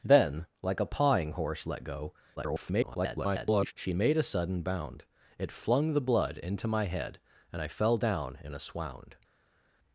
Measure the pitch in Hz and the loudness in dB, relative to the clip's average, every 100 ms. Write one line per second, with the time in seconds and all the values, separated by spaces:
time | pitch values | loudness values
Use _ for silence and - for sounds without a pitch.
0 | 110 139 82 76 82 _ 92 98 101 - | 10 8 8 0 -8 _ -2 0 -2 2
1 | 143 110 78 87 76 80 82 69 73 73 | 4 4 2 -2 -4 -4 -4 -6 -6 -6
2 | 76 _ _ - 71 76 - 95 - - | -8 _ _ -8 -6 -6 -2 0 0 0
3 | 90 58 80 98 - 107 98 - - 87 | -2 0 0 0 2 0 0 -4 -4 2
4 | 117 156 - 95 87 92 85 92 73 62 | 2 2 0 -2 -2 -2 -2 -4 -6 -12
5 | - _ _ - 92 - - 127 156 147 | -20 _ _ -8 -8 -6 0 2 2 0
6 | 127 113 71 - 87 98 113 107 98 87 | 2 2 2 -4 -4 -2 0 0 0 -2
7 | 58 - _ _ _ 85 76 - 107 117 | -4 -10 _ _ _ -6 -6 0 2 4
8 | 113 87 69 69 76 71 - 85 78 64 | 2 0 -4 -8 -10 -8 -6 -6 -6 -8
9 | - - _ _ _ _ _ _ _ | -16 -20 _ _ _ _ _ _ _